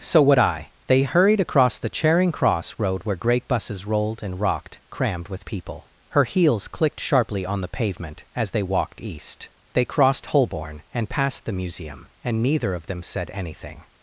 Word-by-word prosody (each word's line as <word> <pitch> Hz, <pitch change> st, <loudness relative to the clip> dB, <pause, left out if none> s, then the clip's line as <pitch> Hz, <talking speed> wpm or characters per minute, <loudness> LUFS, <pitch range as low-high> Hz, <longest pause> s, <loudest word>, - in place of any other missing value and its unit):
"So 170 Hz, -, +6 dB
would 140 Hz, -1 st, +6 dB
I". 80 Hz, -10 st, +1 dB, 0.2 s
They 130 Hz, +1 st, +5 dB
hurried 190 Hz, +9 st, +4 dB
across 135 Hz, -9 st, +4 dB
the -, -, -5 dB
Charing 170 Hz, +3 st, +3 dB
Cross 85 Hz, -, 0 dB
Road, 95 Hz, -3 st, -1 dB
where 105 Hz, 0 st, -3 dB
great 120 Hz, +1 st, +2 dB
buses 105 Hz, -6 st, -1 dB
rolled 110 Hz, +1 st, -1 dB
and 95 Hz, -3 st, -6 dB
rocked, 105 Hz, -1 st, -2 dB
crammed 85 Hz, -1 st, -3 dB
with 95 Hz, -1 st, -9 dB
people. 95 Hz, -7 st, -9 dB, 0.2 s
Her 145 Hz, -, +5 dB
heels 140 Hz, -, +2 dB
clicked 155 Hz, -2 st, -1 dB
sharply 110 Hz, -8 st, +1 dB
on 95 Hz, 0 st, -3 dB
the 90 Hz, -, -7 dB
pavement, 90 Hz, -, -4 dB
as 115 Hz, -5 st, -2 dB
they 105 Hz, -3 st, 0 dB
walked 95 Hz, 0 st, -2 dB
east. -, -, -5 dB, 0.2 s
They 125 Hz, -, +3 dB
crossed 135 Hz, 0 st, +3 dB
Holborn, 80 Hz, -, 0 dB
and 115 Hz, -3 st, -2 dB
passed 135 Hz, -2 st, 0 dB
the 100 Hz, -5 st, -3 dB
Museum. 85 Hz, -6 st, -6 dB, 0.2 s
And 115 Hz, -2 st, -1 dB
neither 130 Hz, -7 st, +1 dB
of 80 Hz, -2 st, -9 dB
them 90 Hz, -2 st, -6 dB
said -, -, -2 dB
anything. 90 Hz, -5 st, -9 dB
110 Hz, 185 wpm, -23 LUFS, 95-135 Hz, 0.2 s, So